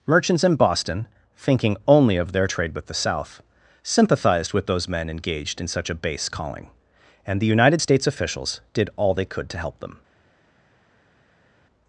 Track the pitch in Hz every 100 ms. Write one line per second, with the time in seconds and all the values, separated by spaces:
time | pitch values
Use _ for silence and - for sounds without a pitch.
0 | - 170 170 175 180 151 110 85 - 85
1 | 117 _ _ _ - 127 113 101 - 147
2 | 123 90 87 95 95 - 82 80 - -
3 | 107 82 - - _ _ _ _ - -
4 | 220 143 110 87 - 101 - 90 90 85
5 | 80 80 90 78 76 - 87 90 - 82
6 | 87 71 - - 76 50 - _ _ _
7 | _ _ - 98 110 110 123 160 - 135
8 | 147 - 87 - 67 - _ - 101 -
9 | 101 95 92 - 71 87 80 - 50 50
10 | _ _ _ _ _ _ _ _ _ _
11 | _ _ _ _ _ _ _ _